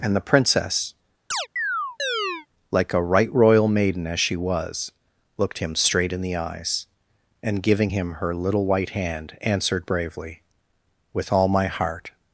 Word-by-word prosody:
And 100 -2 +1
the 100 - +1
princess, 140 +1 +3 1.8
like 95 -1 +1
a 90 - +2
right 95 +6 +3
royal 110 -3 +7
maiden 95 -5 +1
as 85 +1 -1
she 90 - +2
was, 90 -2 -4 0.4
looked - - -2
him 80 -1 -5
straight 90 +2 +3
in 90 - -4
the 90 -1 -4
eyes, 85 0 -3 0.6
and 100 -3 -2
giving 105 0 +2
him 95 -3 -3
her 85 +2 -4
little 95 +3 0
white 95 -1 0
hand, 85 -6 -5
answered 95 -4 0
bravely, 85 -2 -5 0.7
"With - - -4
all 95 -1 +5
my 95 0 +2
heart! - - -5
95 Hz, 145 wpm, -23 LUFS, 85-100 Hz, 1.8 s, royal